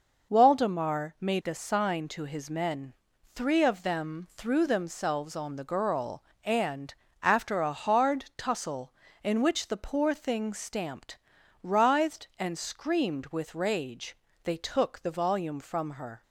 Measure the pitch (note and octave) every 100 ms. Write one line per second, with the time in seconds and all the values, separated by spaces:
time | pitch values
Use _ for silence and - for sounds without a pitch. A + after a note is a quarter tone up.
0 | _ _ _ G#3+ C4 C#4 A3+ F3 D#3+ D3+
1 | D3+ _ F#3+ F#3+ F3 D#3 - G#3 G#3 E3+
2 | D#3 - D3 D3+ C#3+ D#3 F3 C#3+ C3+ _
3 | _ _ _ - B3+ D#4+ D4 F#3+ F#3 E3
4 | D#3 D#3 F3+ - A3+ C#4+ E4 G#3+ E3+ -
5 | F3 D3 D3+ E3 D3 C#3 C#3 F3+ G#3+ D3+
6 | A#2+ - _ _ G#3 A#3 F3+ C#3 C#3 -
7 | _ _ F3 A3 - G3 D3+ C#3+ - A3
8 | C4+ C#4 - - - A#3+ - C3+ B2+ _
9 | - _ G3+ A3 C#4+ E4+ - G#3 - C#4+
10 | D4+ D4 - A3+ G#3+ G#3 - G#3+ E3 C3
11 | - - _ _ _ _ F3+ G#3 A#3 C#4+
12 | D#4+ - - _ F#3 E3 - - D4 E4+
13 | A#3 C#3+ C3 D#3+ D#3 D#3+ F#3+ G3+ C3 A#2
14 | - - _ _ - E3 - C4+ A#3 -
15 | F3 E3 F3 G3 E3 D3 - E3+ D#3 C#3
16 | B2+ A2+ _